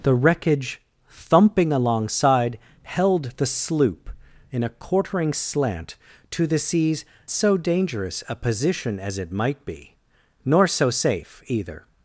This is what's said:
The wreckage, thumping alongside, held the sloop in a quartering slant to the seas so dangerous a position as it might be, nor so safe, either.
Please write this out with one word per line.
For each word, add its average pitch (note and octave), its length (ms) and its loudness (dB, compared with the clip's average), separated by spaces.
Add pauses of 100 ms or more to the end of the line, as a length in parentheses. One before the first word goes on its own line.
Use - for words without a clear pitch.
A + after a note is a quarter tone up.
The C3+ 120 4
wreckage, C#3+ 640 0 (260)
thumping F#3 640 4
alongside, A#2+ 840 2 (260)
held F3+ 540 0
the C#3+ 80 2
sloop C3+ 640 0 (420)
in A#2+ 120 -2
a A#2 60 -2
quartering F#3 640 -2
slant G#2 640 -4 (360)
to E3 160 0
the D#3 120 0
seas D#3+ 460 -2 (240)
so G3+ 280 2
dangerous E3 720 -2
a A#2+ 80 -6
position A#2 640 -2
as G2 200 -6
it F2 120 -8
might A#2 340 -4
be, D#2 300 -14 (500)
nor E3+ 220 4
so C#3 240 0
safe, - 560 -4
either. F#2 380 -6 (200)